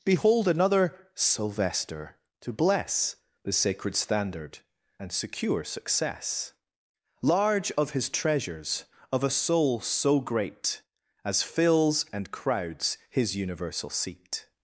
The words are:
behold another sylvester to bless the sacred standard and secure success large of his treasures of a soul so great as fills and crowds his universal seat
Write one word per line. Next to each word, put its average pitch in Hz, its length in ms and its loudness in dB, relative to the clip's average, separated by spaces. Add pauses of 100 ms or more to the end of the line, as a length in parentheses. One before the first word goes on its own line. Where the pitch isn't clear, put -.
behold 214 440 6
another 185 640 2
sylvester 95 1040 -2 (220)
to - 120 -6
bless - 680 0 (260)
the 95 80 -2
sacred 95 440 0
standard 92 640 -2 (400)
and 95 120 -10
secure 113 520 -2
success - 920 -4 (680)
large 196 520 2
of 147 180 0
his 131 160 -2
treasures 120 760 -2 (260)
of 131 140 0
a 139 40 0
soul 139 520 2
so 143 400 0
great - 600 -4 (420)
as 101 180 0
fills 160 720 2
and 98 180 -6
crowds 92 680 -2 (120)
his 110 260 0
universal 90 540 -4
seat - 600 -8 (140)